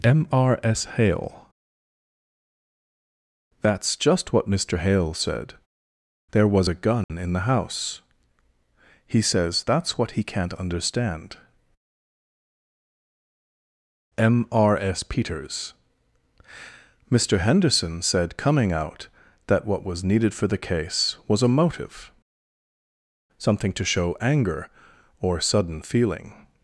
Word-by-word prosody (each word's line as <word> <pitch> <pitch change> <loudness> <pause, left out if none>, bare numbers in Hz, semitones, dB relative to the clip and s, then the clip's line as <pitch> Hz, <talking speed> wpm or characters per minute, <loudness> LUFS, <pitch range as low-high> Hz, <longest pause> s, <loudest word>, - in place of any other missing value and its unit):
M 145 +7 +5
R 130 -2 +4
S 110 -1 +1
HALE: - - 0 2.2
That's 105 -3 +1
just - - +1
what - - +3
Mister 100 -2 -1
Hale 90 -2 +1
said. - - -4 0.8
There 105 0 +5
was 95 -3 +3
a 85 - -3
gun 110 -7 -1
in 90 0 -5
the 90 +4 -2
house. 130 -1 -1 1.1
He 115 - +1
says 85 -5 +2
that's 165 +2 0
what 115 -2 -1
he 110 - -2
can't 95 -4 -5
understand. 90 0 -4 2.8
M 115 +1 +4
R 105 -2 +5
S 95 -3 -3
PETERS: - - -6 1.4
Mister 110 -4 +3
Henderson 105 - +3
said 90 -2 0
coming 140 -9 +2
out 80 -2 -6 0.4
that - - +1
what - - -2
was 90 -1 -7
needed 105 +2 +2
for - - -1
the - - -3
case - - -1
was 105 +3 +2
a 125 0 +4
motive; 160 +2 -1 1.3
something 100 -3 0
to 95 - -4
show 85 -1 0
anger, 140 +1 0 0.5
or 90 -3 -2
sudden 85 -7 +1
feeling. 120 -5 -2
100 Hz, 115 wpm, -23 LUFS, 90-120 Hz, 2.8 s, M